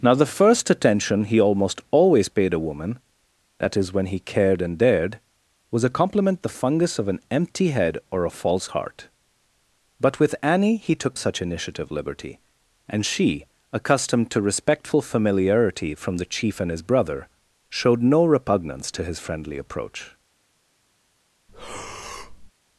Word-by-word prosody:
Now 125 Hz, -1 st, +6 dB
the 150 Hz, +3 st, +5 dB
first 205 Hz, +5 st, +4 dB
attention 105 Hz, -, +2 dB
he 110 Hz, +1 st, +3 dB
almost 100 Hz, -3 st, +2 dB
always 175 Hz, -, +6 dB
paid 95 Hz, -3 st, 0 dB
a -, -, 0 dB
woman, 80 Hz, +8 st, -6 dB, 0.6 s
that -, -, -2 dB
is 95 Hz, -2 st, -1 dB
when 95 Hz, -1 st, -1 dB
he 95 Hz, 0 st, -5 dB
cared 95 Hz, 0 st, +1 dB
and 85 Hz, -1 st, -4 dB
dared, -, -, +2 dB, 0.5 s
was 120 Hz, +1 st, -1 dB
a 130 Hz, -, +3 dB
compliment 195 Hz, -, +1 dB
the -, -, -4 dB
fungus 160 Hz, +7 st, 0 dB
of 110 Hz, -, -3 dB
an 95 Hz, -2 st, -3 dB
empty 170 Hz, +7 st, 0 dB
head 110 Hz, -, -1 dB
or -, -, -2 dB
a -, -, -3 dB
false -, -, -2 dB
heart; -, -, -8 dB, 0.9 s
but 135 Hz, 0 st, +1 dB
with 150 Hz, -1 st, +3 dB
Annie 190 Hz, +10 st, +3 dB
he 165 Hz, -6 st, -1 dB
took 135 Hz, -5 st, -5 dB
such -, -, -3 dB
initiative 85 Hz, -2 st, -7 dB
liberty, -, -, -9 dB, 0.5 s
and 105 Hz, 0 st, -2 dB
she, 70 Hz, -, 0 dB, 0.3 s
accustomed 120 Hz, -3 st, +1 dB
to 115 Hz, -, +1 dB
respectful 150 Hz, +9 st, +1 dB
familiarity 100 Hz, -, +1 dB
from 90 Hz, +3 st, -6 dB
the 90 Hz, -, -5 dB
chief 105 Hz, +3 st, -4 dB
and 90 Hz, -4 st, -3 dB
his 80 Hz, -1 st, -6 dB
brother, 120 Hz, +2 st, -1 dB, 0.4 s
showed 120 Hz, -1 st, +2 dB
no 150 Hz, +7 st, +5 dB
repugnance 100 Hz, -, 0 dB
to -, -, -6 dB
his -, -, -7 dB
friendly 75 Hz, -2 st, -9 dB
approach. 70 Hz, -, -11 dB
110 Hz, 150 wpm, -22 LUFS, 95-150 Hz, 0.9 s, Now